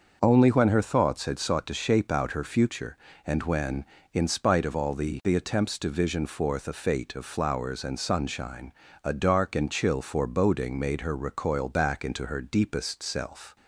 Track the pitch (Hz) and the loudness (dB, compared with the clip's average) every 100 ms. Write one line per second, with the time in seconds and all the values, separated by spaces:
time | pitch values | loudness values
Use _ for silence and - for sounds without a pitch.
0 | _ _ 113 123 127 123 113 110 - 131 | _ _ 6 8 8 6 4 4 2 2
1 | 80 - - 67 - 80 - - - 110 | 2 0 -6 -4 -2 -2 -2 -6 2 2
2 | - 76 65 73 71 117 117 - 62 - | 2 -2 -2 -6 -2 2 2 0 -12 -12
3 | - - - 80 80 80 69 67 69 - | -20 -14 -2 -2 0 0 0 -4 -8 -18
4 | _ 90 85 - 107 90 78 78 71 71 | _ 0 0 0 2 2 2 -2 -2 -2
5 | 78 69 98 90 - 107 104 - 82 73 | -4 -2 2 2 2 -2 -2 -2 -4 0
6 | 87 82 78 - 76 69 78 - - 71 | 0 0 -4 -2 -2 -2 -6 -4 -2 -2
7 | 60 67 - - 78 65 64 65 69 65 | -4 -12 -8 -2 -2 -2 -4 -6 -8 -6
8 | - 90 69 - 62 62 67 _ - - | -2 -2 -2 -6 -10 -12 -16 _ -20 -8
9 | - 71 90 92 92 82 73 - 104 67 | -6 0 2 2 2 -2 -2 0 0 0
10 | - 78 65 62 101 71 62 67 69 71 | -2 -2 -2 2 2 2 -2 -2 -2 -2
11 | 80 71 69 - 82 71 65 80 73 69 | -4 -6 -6 -4 -2 -2 -2 0 0 -2
12 | 67 - 64 71 64 104 104 76 - - | -6 -6 -6 -6 -2 0 0 -2 -6 -10
13 | - 71 - - - _ | -8 -6 -8 -12 -20 _